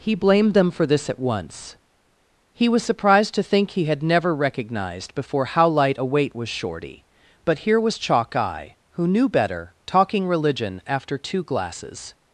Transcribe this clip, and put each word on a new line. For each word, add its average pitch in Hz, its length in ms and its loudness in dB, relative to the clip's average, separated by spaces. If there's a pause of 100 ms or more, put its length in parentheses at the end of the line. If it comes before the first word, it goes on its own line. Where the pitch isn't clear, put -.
He 220 120 0
blamed 196 400 4
them 180 160 6
for 160 160 0
this 139 240 0
at - 80 -6
once. 110 580 -6 (760)
He 240 140 0
was 233 140 2
surprised 208 540 2
to 202 80 0
think 202 260 2
he 175 160 -2
had 147 160 -2
never 165 340 2
recognized 110 800 -6
before 135 320 -2
how 165 220 4
light 143 300 2
a 131 80 -4
weight 139 280 0
was 117 140 -8
Shorty, 82 560 -10 (400)
but 156 160 0
here 220 220 2
was 220 160 -2
Chalk 123 360 0
eye, 87 440 -4 (140)
who 175 140 -4
knew 220 220 2
better, 90 480 -2 (100)
talking 190 400 2
religion 135 600 -2
after 139 320 -6
two 185 260 -6
glasses. - 680 -8 (200)